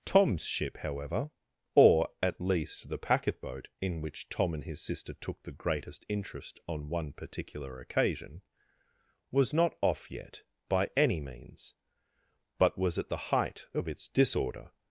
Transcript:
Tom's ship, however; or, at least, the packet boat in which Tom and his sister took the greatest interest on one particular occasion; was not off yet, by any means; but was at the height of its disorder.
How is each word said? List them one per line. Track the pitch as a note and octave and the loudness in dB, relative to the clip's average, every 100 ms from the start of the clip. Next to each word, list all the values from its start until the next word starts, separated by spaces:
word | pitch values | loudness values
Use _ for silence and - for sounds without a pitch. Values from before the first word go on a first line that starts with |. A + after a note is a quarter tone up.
Tom's | - G2 F#2+ E2+ | 4 4 4 0
ship, | - - D2+ - | -2 -2 -4 -4
however; | D#2 C#2+ C#2+ F2+ D3 _ _ _ _ | -6 -6 -4 -4 -4 _ _ _ _
or, | - A#2 D#2+ E2 _ | 10 10 8 2 _
at | F#2 - | -2 0
least, | F#2 F#2 D2 - D2 | 0 0 0 -8 -6
the | D2+ | -8
packet | - C3+ - - | 0 0 0 -4
boat | C#2 C2 - _ | -8 -10 -12 _
in | F#2+ E2 | -4 -2
which | D#2 - - | -6 -8 -10
Tom | - F#2 | -2 0
and | D#2+ | 0
his | D2 D2+ | -6 -8
sister | - E2+ - | -6 -6 -6
took | D2 - - | -8 -8 -8
the | - | -12
greatest | C#2+ - D#2 - - - | -6 -2 -2 -4 -14 -4
interest | G#2 F#2+ C#2+ - - - | -4 -4 -10 -12 -14 -6
on | D#2 D2 | -6 -2
one | E2+ D#2 | -4 -4
particular | - D#2+ - E2 D#2 C2+ B1+ | -8 -8 -8 -8 -8 -8 -10
occasion; | B1+ C3+ A#2+ D#2+ G1+ E2 _ _ _ _ _ _ _ _ _ | -2 0 2 0 -8 -16 _ _ _ _ _ _ _ _ _
was | C3+ B2+ | 0 2
not | D3+ E3+ - | 2 0 2
off | F#2+ D#2+ - | 0 0 -6
yet, | A#1+ G1+ - _ _ _ | -12 -12 -18 _ _ _
by | F#2 - - | 0 2 2
any | C#3+ E2+ | 2 2
means; | C#2 A#1+ - - - _ _ _ _ _ _ _ _ _ | -4 -10 -16 -12 -14 _ _ _ _ _ _ _ _ _
but | F#2 - | 2 4
was | F#2 E2+ | 0 0
at | - | -4
the | D#2+ - | -6 0
height | C3 E2+ - - | 0 0 -6 -8
of | - E2 | -6 -4
its | D2+ - | -6 -2
disorder. | - C3+ F2 C2 G#1+ G#1+ _ _ | 2 2 2 -2 -6 -14 _ _